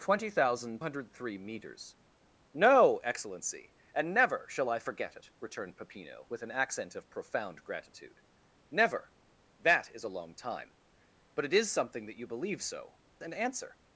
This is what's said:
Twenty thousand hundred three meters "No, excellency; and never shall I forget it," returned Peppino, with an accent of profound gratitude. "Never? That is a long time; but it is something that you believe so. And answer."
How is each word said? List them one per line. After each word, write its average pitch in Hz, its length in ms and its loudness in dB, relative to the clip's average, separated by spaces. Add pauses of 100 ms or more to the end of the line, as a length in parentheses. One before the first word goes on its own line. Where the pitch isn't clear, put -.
Twenty 208 300 0
thousand 120 500 2
hundred 139 320 -6
three 107 280 -6
meters 104 560 -12 (580)
"No, 190 440 8
excellency; 95 760 -6 (220)
and 160 180 0
never 208 340 4
shall 127 220 -2
I 117 80 0
forget 113 380 -6
it," - 240 -20
returned 104 360 -8
Peppino, 73 540 -14
with 117 140 -6
an 113 80 -10
accent 120 420 -2
of - 160 -10
profound 98 540 -6
gratitude. - 560 -10 (500)
"Never? 175 420 0 (460)
That 151 340 4
is 113 120 -12
a 98 120 -6
long 82 200 -8
time; 90 400 -8 (580)
but 147 120 -2
it 147 80 -2
is 208 180 4
something 120 340 -2
that 107 120 -12
you 117 100 -10
believe 147 340 -4
so. - 320 -10 (260)
And 165 140 -10
answer." 247 440 -6 (180)